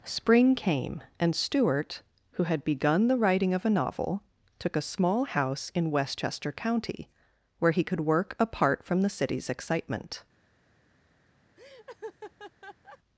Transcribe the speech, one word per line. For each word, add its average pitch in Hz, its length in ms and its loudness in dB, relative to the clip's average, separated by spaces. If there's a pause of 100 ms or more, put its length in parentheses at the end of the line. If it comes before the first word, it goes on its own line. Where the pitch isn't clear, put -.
Spring 247 520 4
came, 151 480 -2 (160)
and 170 160 2
Stuart, 156 680 0 (300)
who 175 120 0
had 160 180 -2
begun 156 460 2
the 262 80 2
writing 190 360 2
of 185 120 -2
a 220 60 2
novel, 180 520 -2 (340)
took - 200 -4
a 151 40 2
small 196 440 0
house 139 500 -4
in 165 160 0
Westchester 143 640 -2
County, - 560 -4 (500)
where 165 140 2
he 175 100 2
could 160 180 -2
work 156 380 0
apart 165 460 0
from 180 160 0
the 202 80 2
city's - 400 -4
excitement. - 760 -6 (3000)